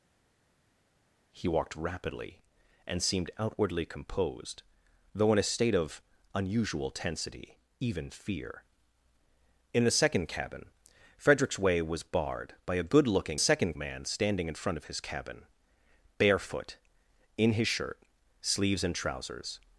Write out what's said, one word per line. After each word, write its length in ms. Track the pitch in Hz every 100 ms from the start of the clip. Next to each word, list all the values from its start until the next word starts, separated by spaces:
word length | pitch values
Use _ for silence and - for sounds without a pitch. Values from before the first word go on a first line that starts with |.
| _ _ _ _ _ _ _ _ _ _ _ _ _
He 140 | - 90
walked 260 | 80 -
rapidly 640 | 78 82 90 80 60 52 - _ _ _ _ -
and 160 | 90
seemed 280 | - 95 87 -
outwardly 480 | 110 - 101 87 80
composed, 760 | 76 69 - 85 58 - - _ _ _ _ _
though 180 | 95 107
in 60 | 104
a 100 | -
state 260 | - 120
of 280 | 98 76 - _ _ _
unusual 560 | 98 95 113 104 78 65
tensity, 680 | - 90 78 - - - _ _ _
even 300 | 123 85 69
fear. 540 | - - 85 58 - _ _ _ _ _ _ _ _ _ _ _
In 120 | 120
the 60 | 117
second 360 | - 156 104 80
cabin 440 | - 69 65 - _ - _ - _
Frederick's 420 | - 139 135 -
way 220 | 95 85
was 220 | 80 82
barred 520 | - 90 71 62 60 - -
by 80 |
a 80 | 90
good 240 | 85 147 135
looking 340 | 92 - 76
second 360 | - 151 95 71
man 280 | 71 65
standing 420 | 69 - 104 95 80
in 80 |
front 240 | 78 - 82
of 60 |
his 140 | - 85
cabin 460 | - 73 64 60 - _ _ _ _ _ _ _
barefoot, 600 | 104 95 - - - - _ _ _ _ _ -
in 160 | 113
his 140 | 107 110
shirt 320 | - 65 - _ _ _ _
sleeves 420 | - - 101 95
and 120 | 92
trousers. 640 | 78 78 65 - 62 - - _